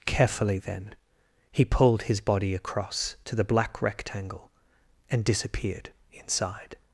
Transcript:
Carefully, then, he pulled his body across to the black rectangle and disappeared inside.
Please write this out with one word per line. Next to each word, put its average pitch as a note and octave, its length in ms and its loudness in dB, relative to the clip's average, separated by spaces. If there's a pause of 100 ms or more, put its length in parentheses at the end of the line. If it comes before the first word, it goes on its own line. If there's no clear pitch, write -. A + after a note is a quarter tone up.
Carefully, G#2 540 2
then, F#2+ 360 -10 (560)
he B2+ 140 4
pulled A#2+ 380 4
his G2+ 180 0
body G2 340 2
across - 600 -6 (100)
to - 100 -6
the A2 80 2
black A2+ 400 2
rectangle G2+ 680 -6 (600)
and A#2+ 140 0
disappeared - 680 -2 (220)
inside. - 640 -6 (180)